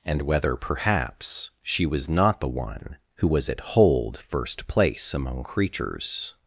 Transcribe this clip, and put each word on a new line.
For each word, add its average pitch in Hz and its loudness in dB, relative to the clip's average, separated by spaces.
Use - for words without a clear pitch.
And 76 0
whether 71 0
perhaps - -4
She - -2
was 71 -2
not 95 2
the 71 -4
one 62 -8
who 90 2
was 73 2
at 64 -6
hold 65 4
first - -6
place - 2
among 65 -4
creatures? - -4